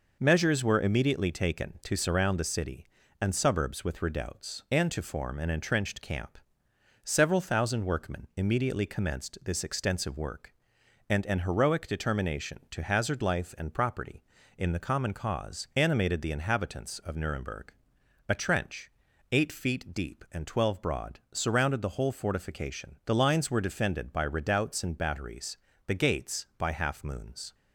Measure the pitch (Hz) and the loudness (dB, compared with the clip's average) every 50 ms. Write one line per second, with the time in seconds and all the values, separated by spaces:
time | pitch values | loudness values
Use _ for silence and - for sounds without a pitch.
0 | _ _ _ _ 127 139 170 175 170 160 151 135 127 113 107 107 - 98 104 120 | _ _ _ _ 6 6 6 6 6 4 2 4 4 4 4 6 4 4 4 6
1 | 127 143 139 - 98 90 78 - 95 85 80 - - - - - - - 101 95 | 4 4 2 2 0 0 0 2 0 0 0 0 -6 -8 -8 -14 -4 -4 -2 0
2 | - 90 85 92 95 98 95 87 80 - - - 76 69 65 64 - _ _ _ | 0 2 4 4 4 4 2 0 0 -2 -2 -2 -4 -4 -8 -12 -16 _ _ _
3 | _ _ _ _ - 98 92 - - 147 104 85 73 65 65 - - 87 82 - | _ _ _ _ 0 0 2 4 4 4 4 4 0 0 -2 -4 -4 -4 -2 0
4 | 85 82 76 76 58 - - - - - - - - _ 127 151 175 170 - 110 | -2 -2 -2 -2 -4 -6 -10 -12 -14 -12 -12 -12 -4 _ 2 2 2 2 -2 -4
5 | - - - 78 67 62 67 73 78 82 80 78 - - 120 107 98 - - - | -6 -4 -4 -4 -4 -4 -4 -4 -2 0 -2 -2 0 0 0 0 0 -2 -8 -12
6 | - - 85 64 57 - _ - _ _ _ _ _ _ _ _ _ _ _ _ | -8 -6 -6 -6 -6 -10 _ -20 _ _ _ _ _ _ _ _ _ _ _ _
7 | _ - - - 151 160 185 185 180 - 123 110 120 117 123 113 98 92 87 80 | _ -2 4 4 4 4 4 0 0 2 2 2 2 2 0 -2 0 2 0 0
8 | - - - - 64 - _ - 95 101 113 123 131 131 - 104 104 - - - | 0 -6 -12 -12 -12 -10 _ -2 2 2 2 2 2 0 0 -2 -2 -2 -2 -2
9 | 101 85 69 65 - - - - - 95 87 - - 80 - - - 98 92 87 | -2 0 -2 -4 -8 -10 -14 -8 -4 -4 -2 -2 -4 -4 -6 0 0 0 0 0
10 | - 78 69 78 78 67 55 - - - _ _ _ _ _ _ _ _ _ _ | -2 -6 -4 -4 -4 -6 -6 -10 -16 -20 _ _ _ _ _ _ _ _ _ _
11 | _ _ 104 101 98 101 98 90 87 95 87 101 131 147 160 156 - - 107 92 | _ _ 2 2 4 2 2 2 2 2 4 4 4 4 4 0 -2 -4 -6 -2
12 | - 120 107 104 95 87 73 71 - - - - - _ - - 85 90 101 107 | 0 0 2 2 2 0 0 -2 -4 -8 -10 -12 -14 _ -8 -8 -2 2 2 2
13 | 117 135 147 123 113 95 90 87 90 - - - 82 78 - - 123 120 - - | 2 0 -2 0 2 2 2 2 -2 -4 -8 -8 -8 -4 0 0 0 0 -2 -6
14 | - - - - _ _ _ - - - _ - 90 87 85 85 - - 131 139 | -10 -10 -14 -18 _ _ _ -20 -20 -20 _ -2 0 0 0 0 0 0 0 0
15 | 131 107 98 - - 110 92 62 50 53 - - - _ _ 131 151 165 156 113 | 0 -2 -4 -4 -2 -2 -2 -2 -6 -10 -12 -12 -12 _ _ 2 4 4 4 4
16 | 95 87 87 80 78 80 76 73 80 104 117 110 95 - - 69 - - - - | 4 4 2 0 0 -2 -2 -2 0 0 0 0 0 -4 -6 -12 -10 -10 -12 -10
17 | - - 76 80 78 78 73 65 65 - 53 53 - - _ _ _ _ _ _ | -8 -6 -4 -2 -2 -2 -2 -4 -6 -8 -10 -10 -12 -18 _ _ _ _ _ _
18 | _ _ _ _ _ - - - - - 175 110 - - - - - - _ _ | _ _ _ _ _ -2 -2 -2 2 0 0 0 0 -6 -12 -16 -16 -18 _ _
19 | _ _ _ _ _ _ 120 135 151 151 - - - 127 123 127 - - 87 - | _ _ _ _ _ _ 4 4 4 2 -2 -2 0 0 0 0 -6 -6 -2 -2
20 | 85 67 - _ - _ - 85 76 - - 120 113 107 101 90 - 85 71 62 | -2 -2 -4 _ -20 _ -6 -6 -6 -2 0 2 2 2 0 0 -2 -2 -2 -2
21 | 55 55 - - _ _ - - - 120 110 123 131 139 139 120 101 95 - - | -4 -8 -12 -16 _ _ -6 -2 0 2 4 4 4 4 2 0 -2 -4 -2 0
22 | 135 135 123 - - 104 95 90 - - 76 - 78 69 - - - - - - | -2 -2 -2 -2 -2 0 0 0 -4 -6 -8 -6 -6 -6 -6 -10 -12 -14 -18 -10
23 | _ - 113 117 131 139 156 165 147 - 127 113 95 92 - - 117 101 87 76 | _ 0 4 4 4 4 4 2 0 2 0 0 0 0 0 0 0 0 0 -2
24 | 60 62 - 80 78 73 71 80 73 104 101 101 110 - - - - 90 82 - | -4 -4 -2 -2 -2 0 -2 -2 0 2 2 2 2 0 -4 -4 -4 -4 -2 -2
25 | 85 78 73 71 69 58 57 62 - - - _ _ _ _ _ _ - 101 92 | -2 -2 -2 -4 -6 -10 -10 -10 -12 -12 -12 _ _ _ _ _ _ -4 0 2
26 | 151 139 92 65 - - - - - _ _ _ 85 82 80 - 85 71 69 - | 2 2 2 0 -4 -6 -8 -8 -8 _ _ _ -2 -2 0 0 -2 -2 -2 -4
27 | - 73 67 58 53 55 62 - - - _ _ _ _ | -8 -8 -8 -8 -10 -12 -14 -14 -16 -16 _ _ _ _